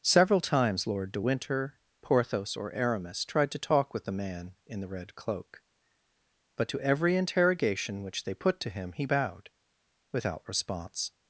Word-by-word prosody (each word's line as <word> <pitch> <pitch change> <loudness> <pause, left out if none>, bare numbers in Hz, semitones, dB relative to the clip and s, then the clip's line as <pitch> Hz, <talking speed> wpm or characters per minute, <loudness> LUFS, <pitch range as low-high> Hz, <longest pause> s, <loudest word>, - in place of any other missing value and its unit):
Several 185 0 +8
times 120 - +2
Lord 95 -3 -3
de 100 - -4
Winter, 135 +3 -1 0.2
Porthos, 115 -4 +1
or 105 - -6
Aramis 110 -8 -1
tried 145 -3 +2
to 150 - -5
talk 140 -3 +2
with 115 - -5
the - - -5
man 95 -2 -6
in 105 -3 -8
the 95 - -7
red 90 -2 -10
cloak; - - -7 0.9
but - - 0
to - - -3
every 155 +6 +3
interrogation 175 - +2
which 95 0 -5
they 95 - -5
put 185 0 +1
to - - -3
him 95 -3 -8
he 140 - -4
bowed, 140 0 0 0.6
without - - -3
response. 85 -4 -2
120 Hz, 165 wpm, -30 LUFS, 95-145 Hz, 0.9 s, Several